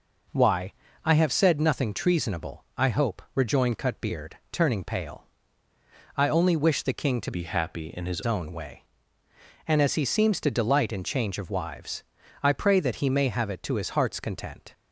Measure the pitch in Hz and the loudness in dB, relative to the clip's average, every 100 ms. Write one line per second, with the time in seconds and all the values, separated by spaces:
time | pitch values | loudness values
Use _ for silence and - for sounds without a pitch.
0 | _ _ _ 135 117 90 92 _ _ _ | _ _ _ 2 2 2 -4 _ _ _
1 | 160 156 156 - 190 147 156 139 117 101 | 2 2 2 4 2 4 0 0 -2 0
2 | 180 170 - 85 73 - _ - 131 104 | 0 2 0 -4 -6 -12 _ -2 0 2
3 | 127 - - - 123 139 123 117 131 - | 0 -2 -4 -2 2 2 0 0 -4 -2
4 | 107 82 76 - _ - 160 104 92 101 | -6 -6 -8 -16 _ 0 2 2 -2 -4
5 | 76 - _ _ _ _ _ _ _ - | -6 -12 _ _ _ _ _ _ _ -20
6 | - - 143 160 180 165 156 147 - - | -10 -2 2 4 4 4 2 2 -2 -2
7 | 143 123 - 87 85 92 80 85 80 - | 0 0 -2 -6 -2 -2 -2 -4 -8 -6
8 | 90 82 117 104 80 82 73 - _ _ | -4 -2 -2 -2 -4 -8 -10 -14 _ _
9 | _ _ _ _ - _ - 156 143 - | _ _ _ _ -20 _ 0 2 2 0
10 | 135 - 214 202 147 117 110 143 - 98 | -2 2 2 2 0 0 2 2 2 -4
11 | 90 139 107 95 87 95 82 69 - - | -4 -2 -2 -4 -4 -4 -4 -10 -10 -12
12 | _ _ - - 143 143 202 196 143 - | _ _ -20 -2 0 2 4 4 2 0
13 | 139 135 135 104 104 95 - 117 92 - | 0 2 2 0 -2 -4 -2 -2 0 0
14 | 127 - - 92 85 71 - _ _ | 0 -2 -6 -6 -8 -12 -20 _ _